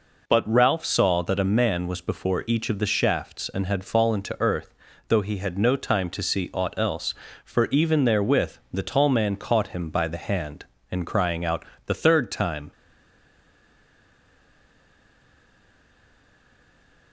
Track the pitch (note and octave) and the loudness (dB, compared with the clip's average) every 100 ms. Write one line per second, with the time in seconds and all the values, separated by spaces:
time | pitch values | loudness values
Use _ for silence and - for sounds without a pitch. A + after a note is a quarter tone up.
0 | _ _ _ A#2 A2 A#2 B2+ D#3+ - - | _ _ _ 2 4 4 6 4 -2 2
1 | G2 F2 E2+ G2 F#2+ G#2+ B2 F2 F2 F2+ | 4 4 2 0 2 2 2 0 -2 -4
2 | - F#2 F#2+ F2+ - A#2 - G2+ G#2 - | -4 -4 -2 -2 0 -2 -2 -2 -2 0
3 | A2 E2 - - - G2 F#2 F#2+ - A2+ | 0 0 -6 -12 -6 -4 -2 -2 0 2
4 | A2+ G#2+ - - A2+ E2 - _ - - | 2 0 -4 -2 0 -2 -6 _ -20 -20
5 | _ A2 G2 G2+ F#2+ F2+ A2+ C#3 - G#2 | _ 0 2 -4 -4 2 2 2 0 0
6 | F2+ - F#2 G2 F2+ - F#2 - A2 D#2+ | 0 -4 -4 -2 -2 -2 -4 -2 -2 -2
7 | - - - - - - A#2 C#3+ D#3+ D#3 | -8 -10 -18 -20 -4 0 2 2 2 2
8 | B2+ G#2+ G#2 C3+ E2+ - _ F#2 - C#3 | 4 2 2 2 0 -8 _ -6 -2 2
9 | C#3+ B2 G#2+ G2 - A2+ - F#2 D#2+ E2+ | 2 2 0 -4 0 0 0 -6 -2 -2
10 | E2 E2+ - F#2+ D2+ D2 - _ _ F#2 | -2 -4 -4 -4 -4 -12 -18 _ _ -6
11 | F2 G#2 F2 E2+ E2+ E2 - - - F#2 | -2 -2 0 -2 -2 -4 -6 -20 -8 0
12 | D#3+ E3 A#2 - F#2 D2+ D2 _ _ _ | 2 2 0 -4 -4 -4 -10 _ _ _
13 | _ _ _ _ _ _ _ _ _ _ | _ _ _ _ _ _ _ _ _ _
14 | _ _ _ _ _ _ _ _ _ _ | _ _ _ _ _ _ _ _ _ _
15 | _ _ _ _ _ _ _ _ _ _ | _ _ _ _ _ _ _ _ _ _
16 | _ _ _ _ _ _ _ _ _ _ | _ _ _ _ _ _ _ _ _ _
17 | _ | _